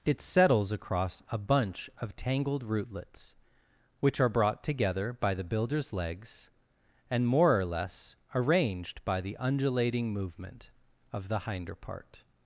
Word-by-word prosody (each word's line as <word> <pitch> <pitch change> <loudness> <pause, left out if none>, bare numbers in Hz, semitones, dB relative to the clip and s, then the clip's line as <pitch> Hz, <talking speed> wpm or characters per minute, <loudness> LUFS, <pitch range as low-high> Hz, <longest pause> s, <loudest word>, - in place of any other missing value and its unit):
It 150 - +1
settles 110 - +5
across 90 -3 -2
a 115 - -1
bunch 105 -3 +1
of 110 -5 -7
tangled 140 +1 -1
rootlets, 110 -3 -6 0.6
which 140 0 +2
are 125 -2 +6
brought 105 -1 +2
together 105 - -1
by 100 -5 0
the 95 - -5
builder's 115 - -2
legs 90 +4 -6 0.6
and 120 -1 +2
more 150 - +6
or 95 - 0
less 85 +1 -5 0.2
arranged 125 - +1
by 95 -1 0
the 95 +2 -7
undulating 125 -3 +1
movement 95 -4 -8 0.4
of 100 -2 -6
the 110 +1 -1
hinder 95 -6 -7
part. - - -13
110 Hz, 140 wpm, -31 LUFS, 95-130 Hz, 0.6 s, are